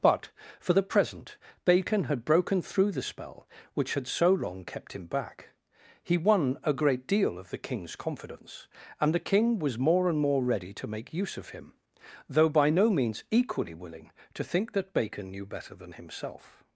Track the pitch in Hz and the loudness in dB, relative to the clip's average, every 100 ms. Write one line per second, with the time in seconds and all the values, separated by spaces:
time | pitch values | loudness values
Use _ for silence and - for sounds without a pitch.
0 | 175 107 - - - - - 180 190 214 | 4 4 -4 -20 -20 -8 2 2 4 0
1 | 156 123 - - - _ - 180 180 214 | 0 -4 -14 -20 -20 _ 2 2 2 0
2 | 131 135 135 165 175 190 - - 202 165 | 0 -2 2 2 4 -2 0 0 0 0
3 | - - 76 65 - - - - 131 143 | -8 -10 -12 -14 -20 -20 -8 -4 -2 -4
4 | 123 - 175 190 104 92 90 - - - | -4 2 4 4 0 -6 -10 -12 -10 -12
5 | 85 135 113 - - _ _ _ - _ | -6 -4 -6 -12 -20 _ _ _ -20 _
6 | - 175 175 202 135 135 - 135 147 127 | -2 2 4 4 4 0 -2 2 2 0
7 | - 202 165 90 95 123 - 113 85 - | 0 2 2 -2 -8 -10 -6 -6 -6 -6
8 | 165 151 - 82 - - - - - - | -6 -6 -10 -14 -14 -18 -20 -20 -20 -2
9 | 151 156 - 202 233 220 151 113 139 180 | 0 0 2 2 2 0 -2 2 2 4
10 | 180 156 147 139 123 107 90 104 117 107 | 2 2 2 2 2 0 -4 -10 -6 -6
11 | 113 160 196 - 92 87 73 _ _ _ | -6 -6 -4 -6 -10 -14 -14 _ _ _
12 | - - - 139 160 151 147 160 226 175 | -20 -20 -2 4 4 6 4 4 4 4
13 | 117 110 - 226 247 - 98 82 87 82 | 2 -2 0 2 2 -2 -4 -8 -12 -14
14 | - _ - - 127 180 220 196 185 143 | -18 _ -16 -8 -2 0 0 -4 -2 -2
15 | 110 - 95 98 101 98 - 90 92 - | -2 -4 -8 -8 -8 -10 -10 -14 -14 -14
16 | 85 - 135 - - - _ | -14 -10 -10 -12 -20 -20 _